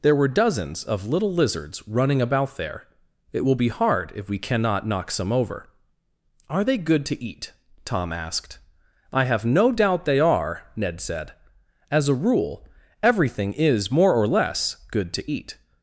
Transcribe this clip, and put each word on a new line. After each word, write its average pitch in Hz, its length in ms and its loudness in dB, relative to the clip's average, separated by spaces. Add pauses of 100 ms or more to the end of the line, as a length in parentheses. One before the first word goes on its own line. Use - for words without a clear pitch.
There 151 140 6
were 139 120 4
dozens 131 560 0
of 104 220 -2
little 185 260 0
lizards 98 560 0
running 131 340 2
about 135 360 -2
there, - 300 -8 (440)
it - 140 -2
will 131 100 4
be 120 140 2
hard 113 440 0
if 98 140 -10
we 101 120 -4
cannot 110 480 -2
knock 98 240 -4
some 95 200 -2
over." 120 360 -2 (840)
"Are 175 140 -2
they 262 140 0
good 156 280 2
to - 180 -6
eat?" - 300 -12 (320)
Tom 90 260 -2
asked. 82 460 -8 (560)
"I 131 120 2
have 117 200 0
no 180 260 4
doubt 196 340 0
they 139 140 2
are," 92 440 0 (120)
Ned 90 240 -4
said. 78 340 -6 (580)
"As 143 180 2
a 135 100 2
rule, 160 480 -2 (360)
everything 143 500 2
is 123 380 2
more 165 240 4
or 110 100 4
less 110 500 -2 (140)
good 92 240 -2
to - 180 -8
eat. - 280 -8 (260)